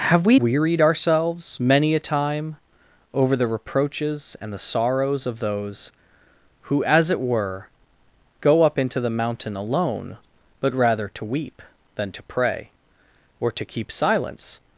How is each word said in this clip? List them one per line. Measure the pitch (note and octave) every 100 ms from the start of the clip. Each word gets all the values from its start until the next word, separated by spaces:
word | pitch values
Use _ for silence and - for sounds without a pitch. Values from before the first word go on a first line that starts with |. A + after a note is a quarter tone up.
Have | - E3+
we | F3+ B3
wearied | A#2 C3+ D#3+ E3
ourselves, | D#3 D#3+ - D#3+ E3 E3+ - -
many | B2 C#3 D3+ D#3
a |
time, | - D3 C#3+ D3+ D#3 D3+ _ _ _ _ _
over | C#3 C3 C3+
the | A#2+
reproaches | A2+ - C3+ C#3+ - D3+ D3+ - -
and | G#2+
the | G2+
sorrows | - A#2 A#2+ C3 C#3 C#3 C3
of | A2+
those, | A2 G#2 G#2 G2+ - _ _ _ _ _ _ _
who, | - C#3+
as | G2+ D#3 D#3+
it | D3
were, | B2+ A#2 G2 F#2+ - _ _ _ _ _ _ _
go | D3 D#3+
up | D#3 -
into | C3 C3+
the | A#2+
mountain | A2+ A#2 A#2 A2 G2
alone, | G#2 D3 E3+ G#2 F#2+ G2+ _ _ _ _
but | C3+ C3
rather | A#2+ A2 G2+ -
to |
weep, | G#2+ C#3 D#3 - - _ _ -
than | G2+
to | -
pray, | - - B2 F2 - _ _ _ _ _ _ _
or | A#2+
to | -
keep | G#2+ A#2 G#2+
silence | - D#3+ G#3+ G2 - - - _